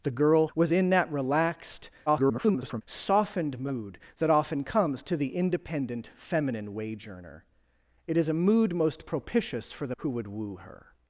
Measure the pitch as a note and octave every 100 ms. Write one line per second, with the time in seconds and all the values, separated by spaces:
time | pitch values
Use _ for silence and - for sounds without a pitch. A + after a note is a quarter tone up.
0 | C#3+ A#2+ D3+ D#3+ D#3 D#3 E3 F3 F#3 F#3
1 | E3 C#3+ C3 D3 E3 E3 - - - _
2 | - D3+ C3+ A2+ A3 D#3+ B2+ A#2 - -
3 | - G3+ G#3 F#3+ D3+ B2 C3+ B2+ G#2 -
4 | - _ D#3+ D3+ D3 C#3+ C3+ A3+ E3+ C3
5 | - E3 C3+ F3+ F3+ E3+ - D#3 B2 A#2+
6 | A2+ - - E3 C#3 A2+ G#2 G2+ A2 G#2+
7 | G#2+ F#2 F2 D2+ _ _ _ _ _ _
8 | - D#3+ D#3 D#3+ F#3 A3+ A3 F3 D#3+ -
9 | - D3 - A#3 - B2 - - C3+ B2
10 | D3+ A#2+ G2+ G#2 G#2 F2+ F2 G#1+ - _